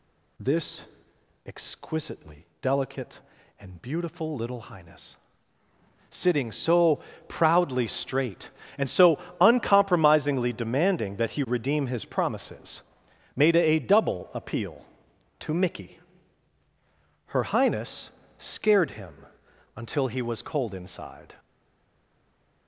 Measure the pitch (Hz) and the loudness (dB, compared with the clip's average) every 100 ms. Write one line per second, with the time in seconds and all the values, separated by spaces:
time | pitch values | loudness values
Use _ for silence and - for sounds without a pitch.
0 | _ _ _ _ 104 165 - - - - | _ _ _ _ -2 0 -2 -10 -14 -20
1 | _ _ _ _ - - - - - 160 | _ _ _ _ -18 -14 -14 -14 -6 -6
2 | - - - 76 - _ 127 139 135 - | -6 -12 -14 -20 -20 _ 0 0 -2 -6
3 | 127 - _ _ _ _ 98 90 117 160 | -10 -14 _ _ _ _ -16 -12 -6 -4
4 | 165 - 160 139 117 123 113 101 87 - | -6 -6 -6 -4 -4 -6 -10 -16 -16 -16
5 | - - _ _ _ _ _ _ _ _ | -16 -16 _ _ _ _ _ _ _ _
6 | _ - 180 151 120 - - 175 170 147 | _ -2 2 2 -2 -4 2 4 4 2
7 | - - - - 160 170 165 127 117 - | -4 -20 -16 2 4 4 2 0 0 -4
8 | - 131 127 - - - - - 135 - | -4 -2 -2 -6 -16 -18 -18 -4 -2 6
9 | 180 151 - - 196 247 - 202 196 170 | 6 6 -6 4 6 6 4 4 4 4
10 | 151 151 139 135 123 113 113 127 185 170 | 6 4 2 0 0 -2 0 2 2 0
11 | 101 98 117 - 123 120 123 151 131 123 | -4 -2 -2 -2 -2 -2 0 -2 -2 -4
12 | - - 165 110 - 85 - - _ _ | -4 -2 -2 -4 -10 -14 -14 -14 _ _
13 | _ _ _ - 156 165 160 156 123 202 | _ _ _ 2 4 6 4 2 4 2
14 | 156 92 92 120 - 135 95 73 - _ | 4 -4 -6 -10 -4 -4 -4 -8 -20 _
15 | _ _ _ _ - 165 180 - 92 - | _ _ _ _ -4 0 -2 -4 -16 -18
16 | - _ _ _ _ _ _ _ _ _ | -20 _ _ _ _ _ _ _ _ _
17 | _ _ _ 131 113 220 269 113 117 - | _ _ _ -2 0 2 2 0 -6 -10
18 | - - _ _ - - 214 208 165 - | -12 -16 _ _ -12 -2 2 4 2 -4
19 | 90 73 - _ _ _ _ - 113 147 | -14 -16 -20 _ _ _ _ -12 -4 -2
20 | 131 123 117 113 - 151 117 95 90 - | 0 -2 -4 -4 -4 -4 -4 -6 -10 -10
21 | 76 69 78 - _ _ _ _ _ _ | -12 -14 -18 -20 _ _ _ _ _ _
22 | _ _ _ _ _ _ | _ _ _ _ _ _